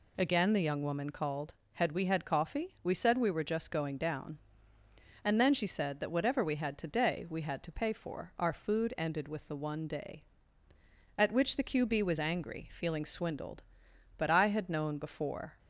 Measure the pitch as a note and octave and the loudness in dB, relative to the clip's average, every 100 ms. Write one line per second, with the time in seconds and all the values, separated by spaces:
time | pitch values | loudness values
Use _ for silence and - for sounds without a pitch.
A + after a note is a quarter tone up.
0 | _ - F3+ F3 F#3 G#3+ D#3 D3 D3 C#3+ | _ -4 2 4 4 4 2 0 -2 -2
1 | C#3+ - D3 C#3 D3+ - _ - E3+ D#3+ | -6 -4 -4 -4 -8 -12 _ -2 0 0
2 | F#3 F#3+ - D3+ D#3+ C#4+ F4+ - F3 F#3 | 0 0 2 0 0 -4 -8 -6 -2 2
3 | A#3 A#3+ A3+ D#3+ D3+ E3 - D#3 C#3+ C#3 | 4 4 2 0 -2 -4 -2 -2 -2 -2
4 | E3 C#3 - D3+ - - - - - - | -2 -2 -6 -14 -16 -20 -20 -20 -20 -20
5 | - - G#3 G#3+ C4 C#4 G3 - C#3+ C#3+ | -20 -4 0 4 6 4 0 -2 -4 -2
6 | - E3+ G#3+ C4+ D#3+ C#3+ D3+ C#3+ D3+ A3+ | -2 0 2 0 0 0 -4 -6 -4 2
7 | A#3 - E3+ D#3+ D#3 C3+ - - A3 A3 | 2 0 -6 -6 -4 -6 -8 -4 -4 -4
8 | - - F3 - E3+ - - A3 A3+ - | -8 -10 -10 -2 -2 -2 0 0 0 -2
9 | E3 D#3 C#3+ D3+ - C#3+ D3+ D3+ D#3 D3 | -2 -2 -6 -8 -8 -6 -4 -4 -4 -6
10 | - D3+ - _ _ _ - - - - | -8 -14 -20 _ _ _ -20 -20 -20 -20
11 | - - G#3 A#3 C4+ - - C4 A#3+ A3 | -12 2 4 4 2 0 0 2 4 2
12 | F#3+ D#3+ D#3 F3 - - - - E3+ D#3 | 2 2 2 0 -4 -8 -12 -4 -2 -2
13 | D3+ - E3+ D3+ - - - - - - | -2 -2 -2 -2 -8 -10 -18 -20 -20 -20
14 | - - D#3 E3+ G#3 G#3+ F#3 D#3+ D#3 D3 | -20 -4 4 6 6 2 0 -2 0 -4
15 | D3+ - C#3+ C3 D3+ - | -8 -4 -4 -4 -8 -12